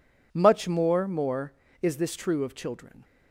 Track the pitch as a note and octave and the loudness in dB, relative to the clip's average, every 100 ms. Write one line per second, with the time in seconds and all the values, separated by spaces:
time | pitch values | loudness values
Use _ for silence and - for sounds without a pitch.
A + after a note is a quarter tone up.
0 | _ _ _ E3 G3 G#3+ F#3 E3+ E3 F3 | _ _ _ 4 6 6 -2 0 2 2
1 | G3 E3 C#3 C3 C#3+ _ _ _ F3 C#3 | 0 -4 -2 -4 -8 _ _ _ -4 -2
2 | E3 - - D#3 C3 - C#3+ A#2+ - - | -6 -4 -4 -2 -4 -6 -10 -10 -14 -20
3 | - _ _ | -20 _ _